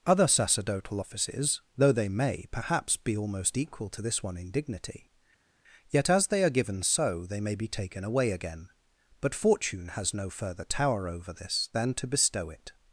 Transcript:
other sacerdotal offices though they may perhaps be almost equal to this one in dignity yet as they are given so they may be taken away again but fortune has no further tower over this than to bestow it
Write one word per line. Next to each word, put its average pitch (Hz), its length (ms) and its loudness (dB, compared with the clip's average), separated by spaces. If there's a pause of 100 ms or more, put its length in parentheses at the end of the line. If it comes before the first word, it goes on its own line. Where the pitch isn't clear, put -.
other 180 200 6
sacerdotal 101 720 2
offices - 640 -4 (160)
though 139 140 8
they 110 160 2
may 101 440 -2
perhaps - 440 -2
be 107 220 -2
almost 101 400 -2
equal 123 320 -4
to - 120 -10
this 110 220 -2
one 90 140 -6
in 90 140 -12
dignity - 600 -6 (800)
yet 143 200 4
as 190 180 6
they 196 160 2
are 170 80 6
given 107 320 0
so 90 420 0
they 101 160 -4
may 104 140 0
be 107 120 -4
taken 95 360 -6
away 117 280 2
again 85 380 -6 (520)
but 139 120 0
fortune 98 560 2
has 95 240 -4
no 98 160 -4
further 92 360 -6
tower 117 420 0
over 85 260 -8
this - 400 -4
than 120 220 0
to - 100 -4
bestow 107 460 0
it - 220 -18 (200)